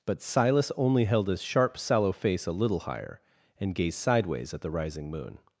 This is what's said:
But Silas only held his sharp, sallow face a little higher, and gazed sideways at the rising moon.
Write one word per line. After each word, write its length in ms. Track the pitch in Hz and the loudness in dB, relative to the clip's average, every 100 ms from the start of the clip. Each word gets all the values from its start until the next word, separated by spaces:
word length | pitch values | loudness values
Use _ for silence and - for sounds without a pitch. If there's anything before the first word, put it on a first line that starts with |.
But 160 | - 98 | -4 -4
Silas 500 | - - 120 143 139 - | 0 2 4 4 0 0
only 280 | 131 131 | 2 4
held 220 | 107 113 98 | 4 2 2
his 140 | 90 | -2
sharp, 360 | - 131 127 - | 0 2 2 0
sallow 340 | - 117 101 | 0 2 2
face 360 | - 110 90 - | 0 0 0 -2
a 40 | |
little 300 | 85 113 87 | 0 0 0
higher, 400 | - 58 50 - _ _ _ _ | -4 -8 -10 -14 _ _ _ _
and 160 | 98 | -4
gazed 240 | 92 87 - | 0 -2 0
sideways 540 | - 120 92 65 65 | 2 2 2 -4 -6
at 80 | 76 | -8
the 100 | 82 | -6
rising 400 | 82 78 78 73 | -4 -4 -6 -8
moon. 300 | 78 62 - _ _ | -8 -10 -14 _ _